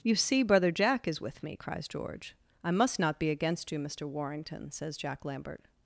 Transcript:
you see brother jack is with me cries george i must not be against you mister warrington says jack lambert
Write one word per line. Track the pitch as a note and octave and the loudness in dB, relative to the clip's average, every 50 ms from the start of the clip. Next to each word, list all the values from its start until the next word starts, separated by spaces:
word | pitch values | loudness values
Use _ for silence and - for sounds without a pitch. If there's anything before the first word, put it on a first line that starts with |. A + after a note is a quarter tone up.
| _ | _
you | A3+ A3 | 4 4
see | - - - C#4 C4 | 4 4 4 4 4
brother | C4 G#3 G3+ F#3+ F3+ F3 | 6 8 6 8 8 4
jack | E3 - G3 A#3 C4+ B3 - | 4 4 4 4 4 2 0
is | - D#3 - | -4 -4 -4
with | - B2 - - - | -6 -8 -8 -8 -8
me | D#3 - | -8 -8
cries | - - - - - D3+ | -8 -8 -8 -6 -6 -6
george | - - - - - - - - - - _ _ _ _ _ - | -6 -6 -6 -6 -6 -8 -10 -12 -16 -16 _ _ _ _ _ 0
i | E3+ | 0
must | F3 G3 A#3+ B3+ - | 4 4 4 4 4
not | - F#3 D#3 D3+ _ | 2 2 0 2 _
be | E3 D#3 | 0 0
against | D3+ C#3+ E3 D#3+ E3+ E3 - - | 0 0 0 -2 0 -2 -4 -6
you | D#3+ | -6
mister | D3+ C#3+ C#3+ - - D3+ | -6 -6 -6 -8 -8 -8
warrington | D3 C3+ D3 D3 C#3 D3 D3+ D#3 - D#3 - - C#3+ | -6 -6 -6 -6 -4 -6 -8 -8 -10 -10 -10 -10 -12
says | - - D3 D#3+ D3 | -10 -8 -8 -8 -8
jack | - - C#3+ C#3 - - | -6 -6 -8 -8 -6 -8
lambert | D3 C#3 C3+ D3 C#3+ - - _ _ _ _ _ | -8 -8 -8 -8 -10 -12 -14 _ _ _ _ _